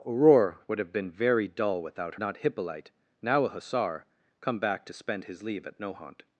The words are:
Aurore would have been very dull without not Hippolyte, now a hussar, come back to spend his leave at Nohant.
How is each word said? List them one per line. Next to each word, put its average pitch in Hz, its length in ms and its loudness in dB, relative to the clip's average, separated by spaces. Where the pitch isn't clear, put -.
Aurore 123 520 6
would 107 120 -2
have 90 120 -4
been 95 200 -4
very 113 360 2
dull 92 340 -2
without 82 380 -8
not 101 180 -4
Hippolyte, 87 540 -4
now 131 240 2
a 113 40 -2
hussar, 95 560 -4
come 120 180 -2
back 101 260 -2
to - 80 -14
spend - 320 -8
his 92 180 -12
leave 104 240 -6
at 73 120 -16
Nohant. 85 440 -12